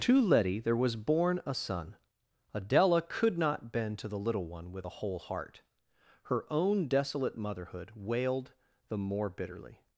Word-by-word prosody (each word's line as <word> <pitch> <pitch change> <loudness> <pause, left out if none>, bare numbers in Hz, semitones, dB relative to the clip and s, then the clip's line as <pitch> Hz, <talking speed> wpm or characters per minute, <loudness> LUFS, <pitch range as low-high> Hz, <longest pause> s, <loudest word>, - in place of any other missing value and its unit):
To 255 +2 +7
Letty 110 - +5
there 115 +1 +2
was 120 -1 +2
born 165 +11 +2
a 140 - -2
son; 90 -9 -4 0.6
Adela 170 - +5
could 225 +3 +1
not 150 -8 0
bend 110 -3 -2
to 110 - -6
the 105 -1 -5
little 100 -3 -1
one 85 +1 -11
with 95 -1 -8
a - - -6
whole 95 -1 -5
heart; - - -8 0.6
her - - -1
own 185 +2 +3
desolate 140 0 +1
motherhood 90 -3 -7
wailed 125 +5 -1 0.3
the 110 - -4
more 100 +1 -1
bitterly. 90 - -10
115 Hz, 160 wpm, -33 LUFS, 100-150 Hz, 0.6 s, To